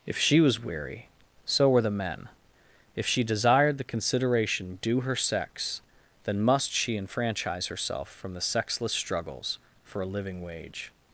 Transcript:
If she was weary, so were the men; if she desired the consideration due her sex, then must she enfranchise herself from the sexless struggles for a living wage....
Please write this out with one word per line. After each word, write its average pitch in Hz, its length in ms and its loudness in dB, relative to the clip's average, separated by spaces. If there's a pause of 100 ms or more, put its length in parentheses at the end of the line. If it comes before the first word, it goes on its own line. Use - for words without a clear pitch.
If - 120 -4
she 151 240 6
was 127 220 4
weary, 78 440 -8 (380)
so - 240 4
were 123 120 8
the 110 100 0
men; 90 380 -4 (680)
if 113 120 -4
she - 160 2
desired 120 540 4
the - 60 -8
consideration 113 960 -2
due 120 200 2
her 123 140 -4
sex, - 640 -4 (440)
then 101 160 0
must 127 320 4
she - 240 -2
enfranchise 101 720 -4
herself - 520 -6
from 92 140 -8
the 90 80 -6
sexless - 500 -2
struggles - 680 -4 (280)
for - 160 -6
a 92 40 -2
living 95 340 -4
wage.... 82 520 -10 (220)